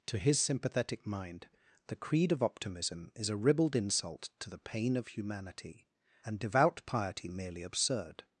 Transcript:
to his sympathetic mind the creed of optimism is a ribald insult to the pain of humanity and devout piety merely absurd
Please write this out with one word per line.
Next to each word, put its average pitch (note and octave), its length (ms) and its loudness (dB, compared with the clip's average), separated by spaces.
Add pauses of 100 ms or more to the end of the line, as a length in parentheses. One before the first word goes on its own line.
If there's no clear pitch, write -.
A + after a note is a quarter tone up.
to A2+ 100 -2
his C3 220 4
sympathetic B2 640 -2
mind F#2+ 420 -6 (400)
the A2 80 -6
creed E3 360 2
of C3 120 4
optimism E2+ 720 -4
is G#2 140 -4
a G#2 80 -2
ribald C#3+ 380 4
insult G2+ 540 -2 (100)
to - 100 -10
the F2+ 80 -10
pain A#2+ 400 0
of A#2+ 120 -4
humanity G2 800 -8 (380)
and G#2+ 140 -4
devout C3 460 6
piety F#2+ 440 -2
merely F2+ 340 -6
absurd F#2 600 -2 (160)